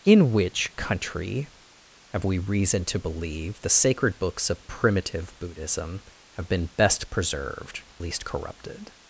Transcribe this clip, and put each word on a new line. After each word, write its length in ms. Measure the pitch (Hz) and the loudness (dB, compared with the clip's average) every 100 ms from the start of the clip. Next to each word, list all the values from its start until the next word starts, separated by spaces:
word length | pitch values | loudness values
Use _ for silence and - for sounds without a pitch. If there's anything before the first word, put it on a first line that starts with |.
In 280 | 196 214 139 | 8 8 8
which 440 | 107 92 - - | 4 2 -2 -6
country 720 | - - 95 - 82 95 110 147 - - - - - - | -6 -4 -2 -2 -6 -4 -4 -6 -14 -20 -20 -20 -20 -8
have 140 | 101 | -2
we 140 | 95 92 | 0 0
reason 460 | 95 101 98 101 | 0 2 2 2
to 120 | 87 101 | 0 -4
believe 640 | 85 80 85 78 80 104 | -4 -6 -6 -6 -8 -6
the 80 | 127 | 2
sacred 480 | - 131 131 120 - | 4 4 2 0 0
books 320 | 90 - - | -4 -2 -2
of 160 | 87 | -2
primitive 680 | - - 113 98 - 85 82 - | -6 0 2 2 -2 -8 -10 -12
Buddhism 640 | 87 80 78 - 82 95 - - - | -12 -8 -4 -4 -6 -10 -14 -20 -14
have 180 | - 87 | -12 -2
been 200 | 92 82 | -2 -2
best 360 | - 104 - - | 2 4 2 -2
preserved 720 | - 85 73 67 - - - - - | -2 -2 -2 -6 -10 -12 -16 -18 -10
least 260 | 85 - | -8 -6
corrupted? 680 | - - - - - - 214 - | -6 -8 -8 -12 -14 -14 -18 -20